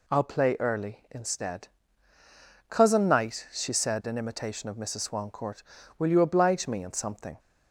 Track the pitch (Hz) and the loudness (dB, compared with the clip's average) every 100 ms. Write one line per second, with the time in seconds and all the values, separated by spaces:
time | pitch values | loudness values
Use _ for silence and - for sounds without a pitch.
0 | _ 143 139 - 131 127 120 110 101 110 | _ 0 0 2 2 2 0 -2 -6 -12
1 | _ 123 110 - 98 90 - _ _ _ | _ -12 -8 -6 -6 -8 -14 _ _ _
2 | _ _ - - - - _ - 226 220 | _ _ -20 -20 -20 -20 _ 4 6 6
3 | 196 131 113 - - - - 123 127 110 | 4 4 2 -8 -12 -8 -4 -2 0 -2
4 | 117 117 113 - 113 104 110 104 107 107 | -2 -4 -6 -6 -8 -8 -10 -8 -8 -8
5 | - 110 104 - 110 104 _ - - _ | -6 -6 -8 -8 -8 -8 _ -20 -20 _
6 | 160 175 170 180 180 185 - 107 90 - | 2 4 6 6 4 2 -2 -6 -6 -6
7 | 107 101 92 - _ _ _ | -6 -8 -12 -14 _ _ _